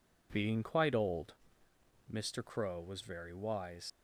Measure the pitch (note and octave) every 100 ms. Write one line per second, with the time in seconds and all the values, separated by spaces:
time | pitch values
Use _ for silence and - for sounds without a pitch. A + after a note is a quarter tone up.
0 | _ _ _ G#2 G#2 A2 G#2+ E3 D#3 A#2+
1 | G2+ E2+ D2+ - - - - _ _ _
2 | - A2 - - - - G2+ F2 E2+ G2
3 | - E2+ E2+ F2+ G#2+ G#2+ F2+ F2 - _